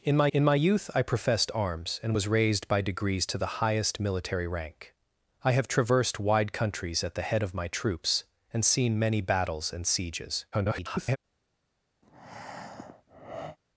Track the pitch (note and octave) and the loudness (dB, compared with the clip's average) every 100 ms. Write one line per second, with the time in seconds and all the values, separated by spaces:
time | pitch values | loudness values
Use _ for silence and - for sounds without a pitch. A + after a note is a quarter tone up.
0 | - D3 D3 C#3+ D3 C#3+ E3 G#3 - C3+ | 4 4 6 6 6 6 4 2 2 -2
1 | B2 A#2+ - A2+ - A2+ G2 E2 E2+ - | 0 0 2 2 0 0 -2 -2 -6 -4
2 | A2+ A2 G2 A2 A2 G#2 - G2+ G2 F2+ | 0 0 2 4 4 2 0 0 0 -2
3 | G2 F#2+ - G2 F#2 - A2+ A2 A2+ - | -2 0 -2 -2 -4 0 0 2 -2 -2
4 | G2+ F#2 - F#2 F2 E2+ D#2 - - _ | -2 -2 -2 -4 -2 -4 -8 -14 -20 _
5 | _ _ _ _ C3+ B2+ B2+ - A#2 B2+ | _ _ _ _ 2 2 2 0 4 2
6 | A#2 - G2+ A2 G#2+ - A2 - F2 E2 | 2 -2 2 2 2 -2 -4 -2 -4 -4
7 | F2+ - - A2 G2+ F2+ E2+ - A#2 E2+ | -4 -4 -2 -2 -2 -4 -6 -2 -2 -2
8 | - - - _ _ A2+ G#2 - A#2+ A2 | -2 -2 -4 _ _ 0 2 2 2 2
9 | A2 G#2+ G2+ F#2+ F2 D#2 D#2+ F2 F2 - | 2 0 0 0 0 -4 -6 -4 -2 -2
10 | E2+ - A#1+ - - A2 G2+ - F2+ - | -4 -8 -8 -8 -4 0 0 -2 -4 -4
11 | - B2+ _ _ _ _ _ _ _ _ | -2 -4 _ _ _ _ _ _ _ _
12 | _ - - - - - - - - - | _ -20 -20 -16 -14 -14 -16 -16 -18 -20
13 | _ - - - D#3 - _ | _ -20 -14 -10 -10 -14 _